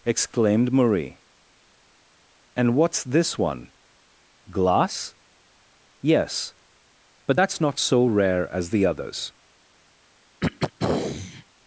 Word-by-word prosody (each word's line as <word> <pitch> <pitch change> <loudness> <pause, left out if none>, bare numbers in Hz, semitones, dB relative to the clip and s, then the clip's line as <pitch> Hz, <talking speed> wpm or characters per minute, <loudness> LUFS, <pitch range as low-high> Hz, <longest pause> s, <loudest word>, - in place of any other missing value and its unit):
exclaimed 115 +1 +2
Marie. 110 - +2 1.3
"And 120 -1 +2
what's 165 +3 +2
this 160 +7 +1
one? 65 -5 -3 0.8
glass?" 95 -1 +1 0.9
"Yes; - - +1 0.7
but - - +2
that's 190 +2 +2
not 145 -3 0
so 125 -4 +4
rare 100 -6 +2
as 90 -1 -4
the 100 -1 +2
others. - - -3
115 Hz, 80 wpm, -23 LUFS, 95-130 Hz, 1.3 s, so